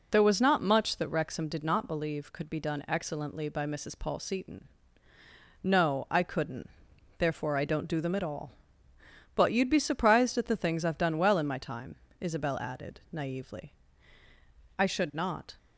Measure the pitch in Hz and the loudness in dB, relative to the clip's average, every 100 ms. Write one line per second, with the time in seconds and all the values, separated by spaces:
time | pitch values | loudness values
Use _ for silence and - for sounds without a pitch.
0 | _ 214 208 196 262 302 190 220 - - | _ 6 6 6 4 4 4 4 4 -4
1 | 156 160 160 - 156 160 160 185 - 156 | -2 -2 -2 -4 -4 -4 0 -2 -2 -4
2 | 151 147 - - 156 160 151 147 - 165 | -4 -6 -8 -12 -8 -4 -4 -6 -4 -6
3 | - 151 147 - 151 151 147 147 - - | -4 -6 -6 -4 -6 -4 -4 -6 -8 -8
4 | 156 143 - 190 - - - _ _ _ | -6 -6 -6 -8 -8 -16 -16 _ _ _
5 | _ - - - - - 190 190 160 135 | _ -20 -20 -20 -20 -6 2 4 4 0
6 | - 175 180 - 156 131 - - - - | 0 0 0 -2 -4 -6 -12 -20 -20 -20
7 | - _ 170 - 151 143 143 156 156 165 | -20 _ -2 0 -2 -2 0 -2 -2 -2
8 | 170 196 170 143 120 - _ _ - - | -2 -2 -4 -6 -12 -16 _ _ -20 -20
9 | - - - - 185 233 254 302 - 269 | -20 -20 -6 4 4 4 4 2 2 2
10 | 220 226 254 - 226 220 170 165 170 156 | 6 6 6 0 -2 0 0 0 -2 0
11 | 170 160 190 190 147 127 - 117 135 - | 0 2 4 4 0 -4 -6 -8 -10 -16
12 | _ _ 180 156 139 135 120 127 - - | _ _ -6 -2 -2 -4 -6 -8 -12 -16
13 | - 165 139 131 127 95 143 _ _ _ | -12 -8 -6 -6 -10 -14 -14 _ _ _
14 | - - - - - - - - 196 - | -20 -20 -20 -20 -20 -20 -16 0 0 2
15 | 170 151 180 156 - - _ | -2 -2 -4 -4 -10 -20 _